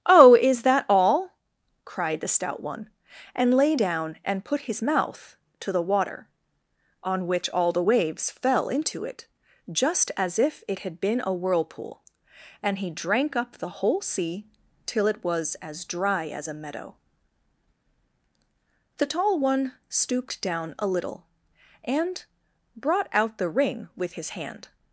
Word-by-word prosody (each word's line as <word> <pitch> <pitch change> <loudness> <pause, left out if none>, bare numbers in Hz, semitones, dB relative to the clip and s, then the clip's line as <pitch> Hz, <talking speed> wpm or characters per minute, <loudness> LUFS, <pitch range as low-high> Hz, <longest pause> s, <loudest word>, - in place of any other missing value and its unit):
"Oh, 290 -9 +13
is 245 0 +3
that 265 +1 +4
all!" 290 - +4 0.5
cried - - -4
the - - -5
Stout - - 0
One, 215 -1 -9 0.5
and 250 0 +3
lay 285 +4 +5
down 165 - -1
and 195 0 -3
put 285 -3 -4
his 225 +1 -4
mouth 295 +6 -2 0.2
to 195 - -4
the 180 - +1
water, 195 +2 -2 0.7
on 185 -1 -2
which 180 0 -1
all 175 -1 +1
the 175 +1 0
waves 175 -4 +1
fell 260 0 0
into 290 +5 -2
it - - -10 0.4
just 275 - +2
as 185 -1 -1
if 295 +6 +1
it 195 -1 -4
had 180 -3 -9
been 220 +7 0
a 190 - -1
whirlpool, 180 -2 -3 0.6
and 200 -1 -1
he 190 -3 -4
drank 210 - -1
up 240 0 -3
the - - -9
whole 390 - +1
sea 185 - -4 0.4
till 210 -2 0
it 215 -1 -3
was 170 -3 -2
as 155 +3 -10
dry 180 -2 -1
as 150 +1 -8
a 150 0 -9
meadow. 150 -1 -12 2.0
The 290 - +2
Tall 360 +4 0
One 270 -1 0
stooped 250 0 -1
down 165 -5 -4
a 205 - -2
little, 180 -2 -4 0.6
and 330 +8 -2 0.5
brought 330 - 0
out 220 +1 +1
the 180 - -1
ring 235 - -1
with 180 -1 -5
his 165 -3 -7
hand. - - -10
205 Hz, 155 wpm, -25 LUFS, 180-265 Hz, 2.0 s, Oh